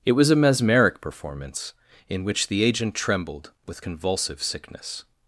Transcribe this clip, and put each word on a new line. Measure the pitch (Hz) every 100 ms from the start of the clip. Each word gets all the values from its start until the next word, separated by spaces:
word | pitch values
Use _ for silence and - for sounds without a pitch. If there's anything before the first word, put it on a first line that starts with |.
It | -
was | 123 147
a |
mesmeric | 156 143 135 110 120 104 -
performance, | 76 - 76 71 69 - - _ _ _ _
in | 92
which | 95 101 -
the | 101
agent | 113 117 113
trembled | - - 98 80 73 - _
with | - 85
convulsive | 92 80 92 95 - 69
sickness. | - - - - - - - _